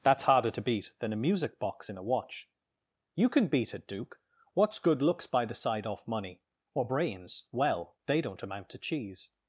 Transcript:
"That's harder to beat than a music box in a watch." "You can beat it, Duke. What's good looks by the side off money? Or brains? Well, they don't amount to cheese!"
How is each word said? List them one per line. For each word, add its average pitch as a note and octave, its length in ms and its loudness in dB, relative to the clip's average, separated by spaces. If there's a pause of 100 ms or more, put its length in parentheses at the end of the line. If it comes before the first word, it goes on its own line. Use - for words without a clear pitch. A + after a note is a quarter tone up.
"That's C3+ 200 4
harder B2+ 280 6
to A2+ 100 -4
beat G#2+ 380 -2
than A2 140 -2
a - 20 -2
music D3+ 440 0
box - 320 -4
in F#2+ 80 -8
a F#2 40 -10
watch." - 480 -4 (640)
"You A3 120 4
can A#3+ 200 4
beat B2+ 260 0
it, F#2+ 120 -10
Duke. - 340 -10 (340)
What's G#3 260 2
good D3+ 220 4
looks E3+ 240 2
by B2 180 2
the A2 100 -6
side A2 320 -2
off G#2 220 -6
money? G2+ 340 -6 (320)
Or B2 140 -2
brains? A2+ 680 -4
Well, A#2+ 440 0 (120)
they D3+ 140 2
don't G#2 220 -6
amount G2 280 -10
to - 60 -12
cheese!" A2 540 -6 (180)